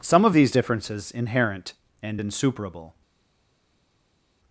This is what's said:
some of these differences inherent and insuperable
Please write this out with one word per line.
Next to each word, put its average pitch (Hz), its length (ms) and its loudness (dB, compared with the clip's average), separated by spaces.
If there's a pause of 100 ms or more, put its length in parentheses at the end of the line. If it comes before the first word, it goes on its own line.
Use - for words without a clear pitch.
some 175 240 4
of 208 80 4
these 143 200 6
differences 110 600 -2
inherent 117 600 -4 (300)
and 107 180 -8
insuperable 98 760 -6 (1500)